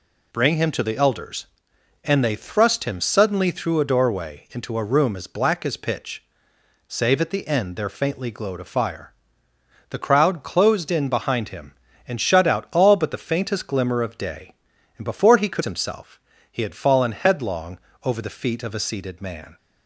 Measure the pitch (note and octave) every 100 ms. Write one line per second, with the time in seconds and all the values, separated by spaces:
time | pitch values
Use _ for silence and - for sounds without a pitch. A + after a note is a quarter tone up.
0 | _ _ _ A#2 C3+ D#3+ D#3+ - A2+ A2
1 | C#3 G2 D2 - - _ _ _ _ _
2 | - C#3+ A#2 G#2+ - - A3+ - - F#2
3 | - - G#3+ G3+ F#3 - E3+ D#3+ C3+ B2+
4 | B2+ F#2+ D#2+ D2 _ B2 - A2+ G#2 C#3
5 | C3+ F#2+ - - C3 F3 C#3+ - - G2+
6 | - - _ _ _ _ _ _ _ -
7 | A#2 C3 D#3+ G3 - C#3+ F#2 F2+ G2+ -
8 | C#3 C3 B2+ G#2+ G#2 F2+ F2+ C3 G#2+ D#2
9 | - _ _ _ _ _ _ _ _ B2+
10 | - C#3 E3 E3+ - F3 G#3+ G#3+ D3+ E3+
11 | C#3 A#2+ - B2 G#2+ F2 C#2+ _ _ _
12 | - A#2+ - F#3 E3+ A2 - E3 G3 G3
13 | D#3 - - E3 F#3+ F#3+ - C3+ B2 A#2+
14 | A2+ - F#2+ D#2 - _ _ _ _ -
15 | A2 - G#3 A#3 G3+ - - E2+ - -
16 | - - _ _ _ - G#2+ - C#3+ C3
17 | B2 G#2 F#3+ F3 A2+ E2+ E2 F2+ _ _
18 | C3+ A#2 G#2+ - B2+ A2+ A#2 G#2 - G#2
19 | F#2 F2 G2 E2 D2+ - _ _